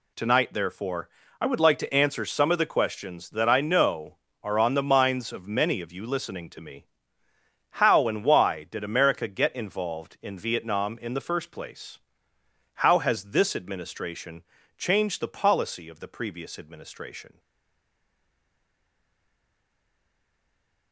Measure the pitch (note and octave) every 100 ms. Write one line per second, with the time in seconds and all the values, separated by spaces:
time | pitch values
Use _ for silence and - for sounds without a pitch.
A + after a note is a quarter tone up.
0 | _ - A#2 B2+ B2+ G#2+ G2 - G2 F2
1 | - _ _ _ C4 A3+ D#3+ D3 - C#3
2 | C#3+ - G#2 - D3 E3+ D#3+ B2 G2+ -
3 | G2 F2 - G#2+ A2+ C3 D3+ F3+ A#2 E2
4 | D#2 _ _ _ G#2 G#2+ A#2 C#3 C#3 C3+
5 | C3 B2+ A#2 A2 F#2 A2 E3 A2+ E2 F2+
6 | A2+ C3+ - F#2 E2 - D#2 C#2 _ _
7 | _ _ _ _ _ _ _ - G#3+ F3
8 | A#2+ G#2+ A#2 D3 G2+ D#2+ D#2+ A2 G#2 A#2
9 | C#3 C3 A2+ G2 C#3+ B2+ G#2 F#2+ F2 D#2+
10 | E2 - A2 F#2+ A2 A#2 A#2 G2+ G2+ A2
11 | A#2 C3 - E3+ - - C#2 - - -
12 | _ _ _ _ _ _ _ - D3+ F3
13 | C#3 A2 G2+ C3 G3 A#2+ F2+ F#2+ F2+ -
14 | F2+ E2 F2 E2 _ _ _ _ - G3+
15 | G#3+ - A#2 - G3 E3+ G#2+ - D#2+ D#2+
16 | F2+ - A2+ E2+ D#2+ - D#2 D#2+ D2+ -
17 | C#2 - - _ _ _ _ _ _ _
18 | _ _ _ _ _ _ _ _ _ _
19 | _ _ _ _ _ _ _ _ _ _
20 | _ _ _ _ _ _ _ _ _